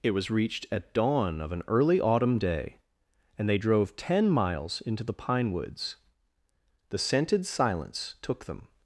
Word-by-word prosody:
It 115 Hz, -, +3 dB
was 95 Hz, 0 st, -2 dB
reached 110 Hz, 0 st, 0 dB
at -, -, -5 dB
dawn 100 Hz, -, +1 dB
of 75 Hz, -, -7 dB
an 85 Hz, -1 st, -5 dB
early 145 Hz, -, +5 dB
autumn 120 Hz, 0 st, +3 dB
day, 85 Hz, -6 st, -3 dB, 0.6 s
and 105 Hz, -, -2 dB
they 100 Hz, -1 st, +4 dB
drove 105 Hz, -1 st, +2 dB
ten 200 Hz, -, +2 dB
miles 90 Hz, -, 0 dB
into 115 Hz, -1 st, -4 dB
the -, -, -4 dB
pine 125 Hz, -3 st, -1 dB
woods. 90 Hz, -, -6 dB, 0.9 s
The -, -, -3 dB
scented 165 Hz, +9 st, +2 dB
silence 120 Hz, -, -2 dB
took -, -, -5 dB
them. -, -, -11 dB
110 Hz, 165 wpm, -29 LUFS, 95-130 Hz, 0.9 s, early